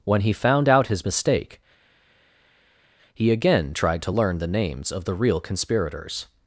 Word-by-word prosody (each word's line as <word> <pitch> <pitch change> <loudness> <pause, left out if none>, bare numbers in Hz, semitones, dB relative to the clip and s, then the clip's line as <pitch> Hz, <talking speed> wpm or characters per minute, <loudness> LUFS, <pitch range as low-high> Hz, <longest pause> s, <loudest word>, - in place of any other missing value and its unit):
When 105 0 +2
he 105 +1 +1
found 135 +7 +2
out 135 -2 +6
his 100 -6 -4
mistake, - - -1 1.5
he 115 +1 +2
again 110 - +2
tried 85 -1 -1
to - - -4
learn 100 -7 0
the 85 - -5
names 85 - -3
of 95 -3 -8
the 95 - -3
real 120 +3 +1
conspirators. 95 -3 -4
105 Hz, 160 wpm, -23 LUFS, 85-115 Hz, 1.5 s, out